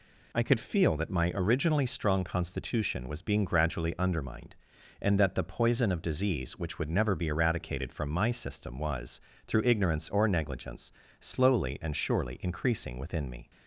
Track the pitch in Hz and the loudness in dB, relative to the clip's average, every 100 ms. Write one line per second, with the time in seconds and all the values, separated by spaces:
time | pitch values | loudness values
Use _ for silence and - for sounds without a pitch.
0 | _ - - 123 117 123 - 202 151 76 | _ -20 -6 -4 2 2 2 2 4 2
1 | 80 90 85 98 92 131 160 151 131 - | 0 2 0 2 2 2 2 2 0 0
2 | 104 95 92 92 87 - - 117 101 67 | 0 2 0 -2 -2 -4 -2 -2 -2 -4
3 | 64 76 - 104 95 85 82 - 82 - | -6 -6 0 0 2 2 2 0 -2 0
4 | 92 80 67 57 - - _ - - - | 0 0 -4 -10 -14 -20 _ -20 -20 -4
5 | 101 101 95 95 87 - 117 120 110 85 | 2 4 4 2 -4 0 2 2 0 0
6 | 82 76 101 76 60 - 85 - 76 85 | -2 0 0 -2 -4 -6 -6 -4 -2 2
7 | 107 85 80 76 82 82 - 67 67 - | 2 2 0 2 2 0 -4 -6 -6 -4
8 | 73 80 113 123 - - 78 64 76 64 | -2 0 0 -2 -4 -8 -8 -4 -2 -2
9 | 60 - - - - 123 123 113 92 78 | -6 -10 -12 -20 0 2 4 4 4 2
10 | - 101 107 85 73 65 - 60 - - | 0 0 2 2 0 -6 -8 -10 -12 -14
11 | - _ - - 127 120 65 71 80 71 | -20 _ -6 2 4 4 0 -2 -4 -4
12 | - 113 65 62 92 - 127 113 65 62 | 0 0 -2 -4 -4 -2 -2 0 -4 -6
13 | 67 85 67 60 60 _ | -4 -4 -4 -8 -14 _